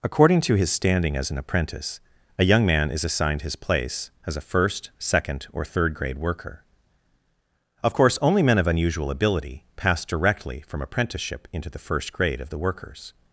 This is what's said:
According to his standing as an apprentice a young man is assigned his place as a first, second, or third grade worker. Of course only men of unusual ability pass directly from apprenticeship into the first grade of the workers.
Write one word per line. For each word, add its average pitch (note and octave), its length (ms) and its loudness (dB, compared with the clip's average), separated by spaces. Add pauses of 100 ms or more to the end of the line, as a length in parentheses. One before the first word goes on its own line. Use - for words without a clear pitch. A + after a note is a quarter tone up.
According E3 380 4
to B2+ 140 2
his F#2+ 160 2
standing F2 440 2
as C2+ 140 -2
an C#2 80 -4
apprentice - 600 -4 (400)
a F#2+ 40 4
young G#2+ 220 6
man D#2 240 4
is D2+ 140 -4
assigned D#2 400 -2
his - 120 -6
place - 540 -4 (160)
as D2+ 100 -6
a D2 60 -6
first, - 560 -2
second, - 560 -2
or D#2+ 100 -4
third E2 300 0
grade C2+ 240 -6
worker. - 460 -6 (1200)
Of A#2+ 100 2
course B2+ 280 4
only F#3 200 4
men B2 180 6
of E2 100 2
unusual D#2+ 420 0
ability D2+ 540 -2 (100)
pass F2+ 300 0
directly D#2+ 580 -2
from - 180 -8
apprenticeship - 720 -6
into D#2 180 -6
the - 160 -14
first - 280 -4
grade D2+ 260 0
of C2 100 -10
the D#2 100 -8
workers. - 540 -6 (200)